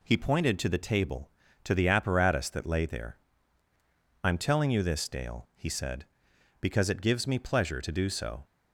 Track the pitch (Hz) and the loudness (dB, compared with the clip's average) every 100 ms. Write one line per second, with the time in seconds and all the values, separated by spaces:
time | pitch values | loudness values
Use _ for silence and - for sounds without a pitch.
0 | - 113 - 151 156 95 101 87 - 107 | 2 0 2 2 2 0 0 -2 0 0
1 | 76 67 69 _ _ _ - 95 90 104 | 0 -4 -10 _ _ _ -2 2 4 4
2 | 104 90 92 71 - - 80 82 80 58 | 4 4 4 2 -4 -8 -2 -2 -2 -6
3 | 57 - _ _ _ _ _ _ _ _ | -10 -14 _ _ _ _ _ _ _ _
4 | _ _ 95 87 - 151 143 113 90 76 | _ _ 0 0 2 2 2 2 2 -2
5 | - 65 60 60 - _ 73 - 67 64 | -4 -6 -8 -10 -14 _ -8 -6 -6 -8
6 | - _ _ _ _ _ 95 113 98 95 | -12 _ _ _ _ _ 0 2 2 0
7 | 107 120 131 127 - 131 90 67 - 80 | 0 0 0 -4 0 0 0 -4 -4 -2
8 | 95 - 57 58 - _ _ | -2 -2 -6 -8 -14 _ _